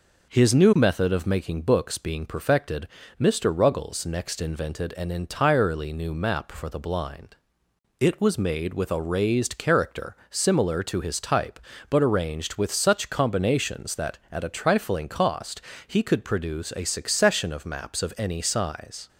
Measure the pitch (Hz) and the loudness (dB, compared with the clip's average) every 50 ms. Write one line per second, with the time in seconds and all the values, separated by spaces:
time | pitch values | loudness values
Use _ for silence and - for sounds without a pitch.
0 | _ _ _ _ _ _ - 123 123 110 113 147 180 220 208 160 120 98 - - | _ _ _ _ _ _ 4 6 6 8 8 8 8 8 8 8 6 4 4 2
1 | 95 90 92 90 87 98 95 92 - - 82 80 82 104 127 90 - - - - | 2 2 2 0 0 0 0 0 -2 -4 -6 -4 2 2 2 2 2 -4 -10 -6
2 | - 90 80 78 80 - - 80 - - 143 135 - - - 73 82 - - - | -4 -4 -4 -4 -6 -6 -8 -4 0 2 2 2 0 -4 -6 -6 -6 -10 -16 -20
3 | - - - _ 123 208 - - - 104 82 82 104 143 - - - - - - | -20 -20 -6 _ 0 2 2 2 0 0 4 6 4 4 4 2 -8 -8 -8 -6
4 | - 85 82 87 90 - - - 85 80 80 76 80 78 76 - 87 82 - 92 | -4 -4 -4 -4 -4 -6 -6 -4 -4 -4 -4 -4 -6 -6 -4 -4 -6 -6 -4 -6
5 | 87 87 87 87 90 - - - 135 147 151 135 110 87 80 78 76 76 78 80 | -6 -4 -4 -4 -6 -8 -2 0 2 4 4 4 2 2 0 -2 -6 -6 -6 -4
6 | 82 82 78 80 90 117 98 73 - - - - - 78 - 78 76 85 90 90 | -4 -4 -4 -2 -2 -2 -2 -4 -6 -10 -12 -10 -10 -8 -8 -8 -6 -4 -4 -4
7 | 78 69 - - - - - _ _ _ _ _ _ _ _ _ _ _ _ _ | -4 -6 -10 -14 -20 -20 -20 _ _ _ _ _ _ _ _ _ _ _ _ _
8 | 127 175 - - 202 214 - - 98 87 78 78 82 92 95 95 92 - 87 82 | 0 0 2 2 0 0 2 2 0 0 0 0 -2 -4 -2 -2 -2 0 0 -2
9 | 80 82 90 92 101 110 117 123 117 - - - - 156 165 127 82 - _ - | 0 0 2 2 2 2 2 2 0 -2 -6 -4 0 2 2 2 2 0 _ -10
10 | - - - _ - _ - - - 190 190 151 107 87 80 85 98 - - 92 | -10 -10 -14 _ -20 _ -6 0 2 4 4 4 2 2 0 -2 -2 -2 -4 -4
11 | 90 85 73 - - - 143 120 - - - - - - - - - _ - 147 | -4 -2 -6 -6 -2 0 0 0 0 -2 -12 -18 -20 -20 -20 -20 -4 _ 2 4
12 | 143 127 107 95 82 80 78 78 80 - - - 101 95 - - - 196 202 - | 4 4 4 2 2 -2 -4 -6 -6 -6 -2 -2 -2 0 0 2 2 2 2 2
13 | - - - - 139 113 98 95 92 110 143 143 - - - - - - - - | -2 -6 0 0 0 2 2 2 2 2 2 2 0 -4 -6 -8 -8 -8 -6 -4
14 | 80 - - - _ _ - 175 - 82 - - - 165 190 214 - - 98 80 | -6 -6 -6 -10 _ _ -8 -6 -6 -6 -8 -2 0 2 2 2 0 -2 -2 -2
15 | 76 71 - - 185 135 80 - - - - - - - - - - _ - 202 | -4 -6 -2 0 0 0 0 -4 -10 -12 -14 -14 -16 -18 -20 -20 -18 _ -2 -2
16 | 226 - 156 107 - - 107 92 82 82 78 78 82 - - - 87 - - - | 2 2 0 0 0 -2 -2 -2 -2 -2 -4 -4 -6 -6 -8 -6 -4 -4 -4 -6
17 | - - - - 208 208 - - - 87 76 73 - 85 73 67 - - - - | -4 -4 2 4 4 4 4 2 -4 -4 -6 -6 -8 -8 -8 -8 -10 -8 -6 -4
18 | - 82 - - 110 92 85 82 80 - - 117 98 80 76 - - - - - | -4 -4 -4 -4 -4 -4 -4 -2 -2 -2 0 0 -2 -2 -4 -10 -14 -16 -16 -18
19 | - _ _ | -18 _ _